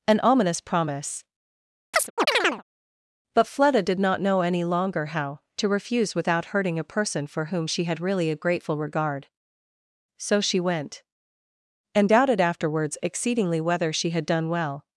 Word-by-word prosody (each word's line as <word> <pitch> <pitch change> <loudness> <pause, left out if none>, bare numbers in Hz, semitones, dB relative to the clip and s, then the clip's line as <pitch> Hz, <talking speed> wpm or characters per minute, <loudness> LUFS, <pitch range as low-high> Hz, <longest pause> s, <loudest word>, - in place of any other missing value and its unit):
An 215 0 +6
ominous 220 -8 +4
promise! 150 -5 -3 2.1
but 230 -1 +5
Fleda 280 -6 +3
did 190 +1 -1
not 190 -2 +1
know 190 -1 +2
any 175 0 0
longer 175 -2 -1
how, 145 -2 -5 0.2
to 210 - 0
refuse 200 0 -1
without 170 0 0
hurting 190 -5 -1
a 160 - -4
person 180 -7 -2
for 155 +1 -5
whom 165 -1 -3
she 175 +3 -1
had 165 -1 -3
really 180 -3 0
a 155 - -3
grateful 170 -1 -2
regard. 150 -2 -3 0.9
So 205 -1 +1
she 190 -2 +2
went. 175 -5 -4 0.9
And 205 -1 +5
doubted 230 0 +5
afterwards 160 -3 -1
exceedingly 180 -2 -1
whether 170 -1 0
she 170 +2 0
had 165 -2 -2
done 160 0 0
well. 155 -4 -3
175 Hz, 150 wpm, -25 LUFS, 160-195 Hz, 2.1 s, An